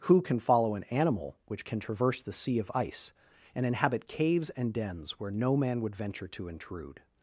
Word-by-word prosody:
Who 180 0 +8
can 125 -7 0
follow 115 -1 +5
an 100 -3 -5
animal 125 - +1
which - - -7
can 110 - -4
traverse 125 +4 0
the - - -8
sea 130 -3 +2
of 110 -4 -2
ice, - - -1 0.4
and 125 - -1
inhabit 125 -1 +1
caves 160 +1 +2
and 120 -4 -2
dens 90 -9 -5
where 100 -2 -6
no 125 +6 +2
man 125 -4 +1
would 110 -2 -4
venture 100 -2 -7
to 95 -1 -8
intrude? 80 -3 -11
115 Hz, 200 wpm, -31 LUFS, 100-130 Hz, 0.4 s, Who